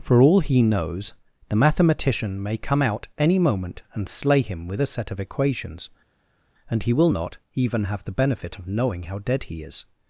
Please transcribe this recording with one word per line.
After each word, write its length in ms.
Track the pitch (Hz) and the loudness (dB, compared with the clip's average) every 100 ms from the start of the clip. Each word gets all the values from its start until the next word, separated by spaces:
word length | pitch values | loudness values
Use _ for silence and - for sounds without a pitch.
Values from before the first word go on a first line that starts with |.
For 200 | - 123 | 4 6
all 180 | 135 190 | 8 6
he 220 | 151 127 | 4 4
knows, 520 | 113 104 80 87 104 - _ _ - | 4 2 -2 -6 -10 -14 _ _ -2
the 60 | |
mathematician 840 | 107 147 151 165 151 - - 107 98 | 2 4 4 2 2 0 -2 -4 -6
may 160 | 101 110 | -6 -6
come 240 | - 143 | -2 0
out 260 | 131 104 - - | 0 -2 -8 -2
any 200 | 151 185 | 2 4
moment 460 | 165 98 90 - - | 2 0 -4 -10 -10
and 160 | - 98 | -6 -2
slay 320 | - 139 143 | 0 0 0
him 260 | 123 85 85 | -2 -6 -6
with 140 | 101 | -2
a 40 | |
set 260 | 139 - 107 | -2 -2 -6
of 80 | 101 | -6
equations, 680 | 95 - 143 127 85 82 - _ _ _ _ _ _ _ - | -6 -2 -2 -2 -8 -12 -16 _ _ _ _ _ _ _ -4
and 140 | 113 | -2
he 100 | 120 | 0
will 160 | 120 170 | 2 2
not 300 | 92 85 - _ | 2 -4 -10 _
even 320 | - 123 113 | -4 -2 -2
have 180 | 98 104 | -4 -6
the 80 | - | -6
benefit 480 | 98 135 127 87 - | 0 0 0 -8 -10
of 80 | 90 | -6
knowing 360 | 104 127 87 | -2 -2 -4
how 160 | 85 101 | -8 -8
dead 260 | 101 131 | -4 -4
he 180 | - 82 | -4 -10
is. 220 | 76 - - _ | -10 -12 -16 _